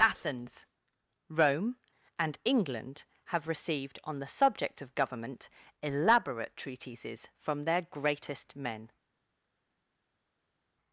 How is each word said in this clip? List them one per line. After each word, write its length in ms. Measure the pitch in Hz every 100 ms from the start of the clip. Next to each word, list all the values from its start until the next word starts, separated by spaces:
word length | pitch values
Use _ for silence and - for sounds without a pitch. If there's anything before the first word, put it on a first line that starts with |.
Athens, 640 | 214 - 160 127 123 - - _ _ _ _ _ _
Rome, 480 | 156 147 143 214 254 _ _ _ -
and 220 | 156 -
England 580 | 240 262 156 120 113 139 - _
have 240 | - 170 156
received 500 | 156 - 147 135 -
on 140 | - 143
the 80 | 135
subject 540 | - 269 202 - -
of 140 | 135
government 540 | - 135 120 117 127 - - - _
elaborate 720 | 151 139 175 233 180 117 110
treatises 720 | - 143 127 127 117 117 113 -
from 300 | _ - 147
their 160 | 147 175
greatest 760 | 170 147 147 147 - 143 -
men. 360 | 143 131 110 110 _ _ _ _ _ _ _ _ _ _ _ _ _ _ _ _ _ _ _ _